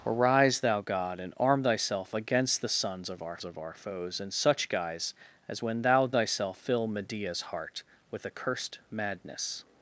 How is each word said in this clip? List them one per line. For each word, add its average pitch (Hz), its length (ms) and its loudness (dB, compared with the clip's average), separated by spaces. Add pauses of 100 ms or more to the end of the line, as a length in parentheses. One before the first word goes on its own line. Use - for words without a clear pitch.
Arise, 127 580 4
thou 110 200 2
god, 92 380 -4
and 92 200 -6
arm 135 240 4
thyself 107 500 0
against 123 480 2
the 117 80 -4
sons 92 380 -2
of 90 140 -10
our 85 220 -8
of 85 140 -10
our 80 160 -8
foes 90 460 -8
in 98 100 -6
such - 400 2
guise 85 440 -2 (360)
as 113 140 -6
when 117 200 -2
thou 131 300 6
thyself 107 500 0
fill 117 280 0
Medea's 101 540 -4 (100)
heart 82 300 -8 (280)
with - 160 -8
accursed - 520 -6 (120)
madness. 101 720 -6 (180)